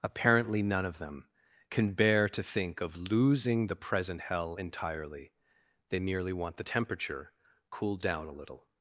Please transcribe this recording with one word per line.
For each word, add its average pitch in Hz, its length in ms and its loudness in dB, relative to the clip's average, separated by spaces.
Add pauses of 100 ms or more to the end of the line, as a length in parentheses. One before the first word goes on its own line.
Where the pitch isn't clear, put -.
Apparently 113 600 4
none 98 220 2
of 87 120 -6
them 71 300 -10 (420)
can 107 240 2
bear 107 340 6
to 95 160 -4
think 92 380 -2
of 82 160 -6
losing 117 680 4
the 95 80 -2
present 92 460 -2
hell 85 340 -2
entirely, 80 800 -8 (580)
they 92 100 0
merely 92 340 -2
want 87 240 -4
the 107 60 -8
temperature 95 720 -4 (380)
cooled 101 300 -4
down 80 260 -2
a 76 40 -10
little. 71 360 -14 (140)